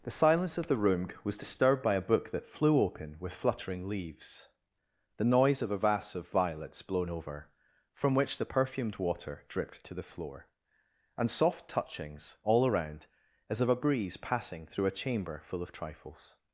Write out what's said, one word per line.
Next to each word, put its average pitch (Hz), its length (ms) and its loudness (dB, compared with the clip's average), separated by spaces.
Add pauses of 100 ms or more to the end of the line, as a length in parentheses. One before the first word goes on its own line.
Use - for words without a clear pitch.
The - 140 2
silence 165 400 4
of 170 100 -4
the 127 120 2
room 92 300 4 (140)
was 101 140 0
disturbed 131 460 2
by 107 100 2
a 92 160 -2
book - 220 2
that - 160 -4
flew 151 340 2
open 80 400 -2
with 90 140 -8
fluttering 95 520 -2
leaves, 92 600 -4 (720)
the 107 80 0
noise 131 360 4
of 107 80 -4
a 101 60 0
vase 104 400 0
of 85 100 -6
violets 80 560 -2
blown 90 280 -2
over, 76 400 -8 (420)
from 139 220 0
which 139 240 0
the 113 80 -2
perfumed 127 500 -2
water 87 540 -4
dripped - 340 -6
to - 100 -14
the 85 160 -8
floor, 71 380 -12 (720)
and 117 120 0
soft - 380 0
touchings - 760 -6
all 117 220 4
around 80 420 -2 (420)
as 123 100 2
of 123 80 4
a 123 80 4
breeze 123 400 0
passing 85 500 -4
through 98 200 -2
a - 160 0
chamber 90 400 -4
full 87 200 -6
of - 120 -10
trifles. - 640 -12 (160)